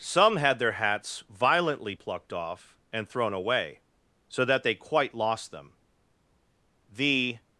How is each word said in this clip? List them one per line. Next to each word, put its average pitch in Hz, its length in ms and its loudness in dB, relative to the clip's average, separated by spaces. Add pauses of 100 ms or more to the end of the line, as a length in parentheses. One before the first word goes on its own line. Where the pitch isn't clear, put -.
Some 202 340 4
had 139 200 2
their 117 140 2
hats 104 560 -4
violently 127 680 0
plucked 92 400 -10
off 87 460 -10 (140)
and 110 180 -6
thrown 113 240 -2
away, 95 460 -2 (480)
so - 160 -2
that 131 180 2
they 113 140 0
quite 147 360 -2
lost 110 380 -4
them. 71 240 -18 (1120)
The 127 520 -2 (220)